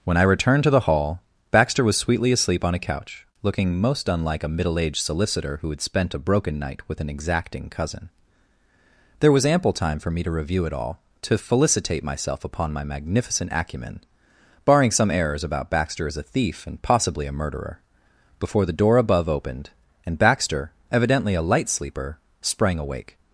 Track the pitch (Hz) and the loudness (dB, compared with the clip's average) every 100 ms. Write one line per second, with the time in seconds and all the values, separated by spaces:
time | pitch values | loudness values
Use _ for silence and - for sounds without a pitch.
0 | - 87 95 95 - 139 147 135 - 76 | 2 4 4 4 4 4 4 4 4 0
1 | 73 90 _ _ _ 107 123 - 117 98 | 0 -6 _ _ _ 4 4 2 2 2
2 | - 120 123 123 - 90 87 87 - 69 | 0 0 2 0 0 0 0 -2 -4 -8
3 | - - _ _ 104 98 92 87 117 139 | -8 -20 _ _ -2 0 0 2 0 0
4 | - 85 80 78 76 82 87 82 80 69 | -2 -2 -2 -2 -4 -2 0 0 0 -2
5 | - 80 107 - 71 73 82 73 - 98 | -4 -2 0 -2 -4 -6 -6 -6 -2 -2
6 | 90 73 76 101 - 73 69 - - - | -2 -2 0 0 0 -4 -6 -10 -8 -6
7 | 73 71 78 85 - - 71 - 78 - | -4 -4 -2 -2 -2 -12 -10 -6 -6 -6
8 | 87 _ _ _ _ _ _ _ _ _ | -16 _ _ _ _ _ _ _ _ _
9 | _ _ 147 139 139 175 120 - 85 76 | _ _ 4 4 4 2 2 0 -2 -2
10 | 87 82 85 80 76 92 82 69 58 - | -4 -4 -2 -4 -2 -2 -2 -4 -6 -8
11 | _ _ - 110 - 123 151 107 - 78 | _ _ -2 -2 2 2 2 0 -2 -4
12 | 71 69 - 67 76 - 80 73 73 71 | -4 -6 -6 -6 -8 -4 -4 -4 -6 -8
13 | 76 107 - - - 80 - 65 58 - | 0 0 0 -4 -4 -4 -6 -8 -12 -14
14 | _ _ _ _ _ _ - 143 127 - | _ _ _ _ _ _ 4 6 4 2
15 | - 85 78 73 82 73 - 80 78 - | 2 2 0 -2 -4 -6 -2 0 0 -4
16 | 78 76 - 135 104 - - 78 - 120 | -6 -6 -4 -2 -2 -4 -14 -12 2 4
17 | - 76 71 71 76 71 - - _ _ | 4 -4 -6 -4 -4 -6 -10 -12 _ _
18 | _ _ _ _ 95 107 90 80 104 120 | _ _ _ _ 0 2 0 2 4 6
19 | 113 90 82 73 67 64 71 _ _ _ | 4 2 2 -2 -4 -10 -12 _ _ _
20 | - 80 107 135 - 71 73 _ _ 120 | -8 4 4 4 -2 -4 -6 _ _ 0
21 | 120 135 101 90 82 131 123 - 71 67 | 2 2 2 0 2 0 0 -6 -6 -8
22 | 67 76 _ _ - - 104 82 71 64 | -10 -10 _ _ -8 0 0 0 -6 -8
23 | - _ _ | -10 _ _